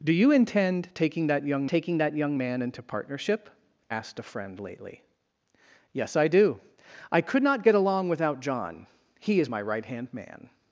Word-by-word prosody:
"Do 160 - +2
you 210 - +6
intend 200 -9 +3
taking 160 0 0
that 145 -1 0
young 140 -1 -1
taking 170 +2 0
that 150 -1 0
young 145 -2 -1
man 125 -1 -2
into 125 0 -7
partnership?" 205 - -5 0.4
asked 110 0 -8
a - - -10
friend 100 -1 -11
lately. 100 -2 -14 0.9
"Yes, - - -5
I 150 0 +5
do. 195 +5 +4 0.5
I - - +5
could 270 - 0
not 275 -5 +2
get 225 - +7
along 190 -2 +2
without 155 -4 -1
John; 120 - -6 0.3
he 210 -3 +1
is 155 - +1
my 110 -3 -5
right 110 +1 -4
hand 125 0 -10
man!" - - -15
150 Hz, 180 wpm, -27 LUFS, 125-185 Hz, 0.9 s, get